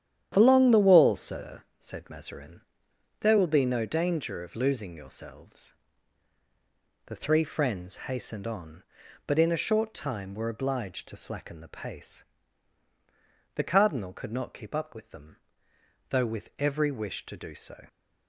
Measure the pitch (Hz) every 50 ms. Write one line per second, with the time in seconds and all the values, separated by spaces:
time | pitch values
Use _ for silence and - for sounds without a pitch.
0 | _ _ _ _ _ _ - - 226 254 262 262 262 254 226 214 202 190 185 165
1 | 147 120 101 - - - 92 73 - - - - _ _ _ _ - - - 85
2 | - - 78 76 - - 80 73 69 76 85 90 _ _ _ _ _ _ _ _
3 | _ _ _ _ - 214 220 214 190 156 151 143 131 127 127 117 113 104 - 160
4 | 175 180 175 156 - - 101 87 87 87 - 110 127 139 139 113 107 90 85 78
5 | 69 67 - - 78 73 78 76 82 101 _ - - - _ _ _ _ _ _
6 | _ _ _ _ _ _ _ _ _ _ _ _ _ _ _ _ _ _ _ _
7 | _ - 113 - - - 156 160 156 - - - 147 127 104 90 87 95 - -
8 | - - 131 123 - - 117 104 98 113 110 95 82 80 80 82 _ _ _ _
9 | - - - - _ - 147 156 165 165 170 156 - - 214 214 220 220 - -
10 | - 143 117 101 98 95 98 107 113 117 113 - 135 135 135 127 107 95 87 -
11 | - - - - - - 113 95 - - 87 78 78 76 - - - 127 90 73
12 | - - - - _ _ _ _ _ _ _ _ _ _ _ _ _ _ _ _
13 | _ _ _ _ _ _ _ _ _ _ _ - 139 - - 190 208 208 165 120
14 | 98 92 92 - - 107 110 127 127 - - - 117 - - 151 151 - - -
15 | - _ - 78 73 78 - _ _ _ _ _ _ _ _ _ _ _ _ _
16 | _ _ - 131 127 113 113 107 - - _ - 143 147 139 151 151 147 139 110
17 | 107 98 - - - - 104 90 - 82 76 - - - - - - - _ _
18 | _ _ _ _ _